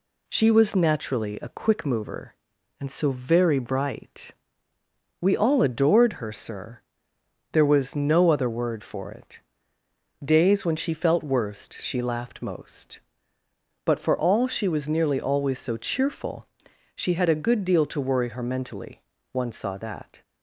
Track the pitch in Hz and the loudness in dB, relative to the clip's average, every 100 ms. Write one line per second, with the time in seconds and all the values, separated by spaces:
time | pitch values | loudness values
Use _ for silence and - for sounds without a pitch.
0 | _ _ _ - 226 220 220 190 165 151 | _ _ _ 2 6 6 4 4 2 0
1 | - 123 107 104 - - - 208 147 117 | 0 -2 -2 -6 -10 -2 0 0 0 -2
2 | 107 - - _ _ _ _ _ 139 - | -2 -8 -10 _ _ _ _ _ -8 -2
3 | 147 127 127 170 180 139 120 131 139 - | -2 -2 2 4 6 2 0 -2 -2 -6
4 | - - - _ _ _ _ _ _ _ | -12 -18 -18 _ _ _ _ _ _ _
5 | _ _ 180 190 226 285 143 117 139 208 | _ _ 0 2 4 4 2 4 4 6
6 | 240 180 110 - - 101 101 127 _ _ | 4 0 -8 -8 -8 -8 -10 -14 _ _
7 | _ _ _ _ _ 156 147 147 127 147 | _ _ _ _ _ 2 4 4 2 -2
8 | 143 165 180 147 127 113 120 113 - 98 | 2 4 4 4 0 -2 -4 -6 -8 -8
9 | 98 - - - _ _ _ _ _ _ | -8 -12 -18 -20 _ _ _ _ _ _
10 | _ _ 139 156 180 202 175 160 - 160 | _ _ 2 4 6 2 0 -2 -2 0
11 | 170 170 151 131 104 101 - - - 123 | 2 0 0 0 0 -6 -14 -10 -6 -4
12 | 120 120 120 - 117 90 - - - - | -2 -4 -6 -10 -8 -8 -12 -14 -14 -14
13 | _ _ _ _ _ _ _ _ - 139 | _ _ _ _ _ _ _ _ -2 0
14 | - - 170 214 254 - 196 156 143 156 | 0 0 2 2 0 -2 -2 -2 -2 0
15 | 156 139 - 143 139 127 - 113 - - | 0 0 0 0 0 -2 -4 -4 -4 -2
16 | 277 - - - - _ _ _ _ - | -2 -2 -8 -8 -14 _ _ _ _ -6
17 | - 165 170 156 156 233 185 175 147 151 | -2 0 2 2 0 0 2 2 2 -2
18 | 131 131 123 110 123 131 127 101 92 - | 0 0 0 -4 -4 -4 -4 -8 -10 -14
19 | _ _ _ 131 123 - 101 95 113 95 | _ _ _ -4 -4 -4 -6 -6 -6 -8
20 | - - _ _ | -12 -20 _ _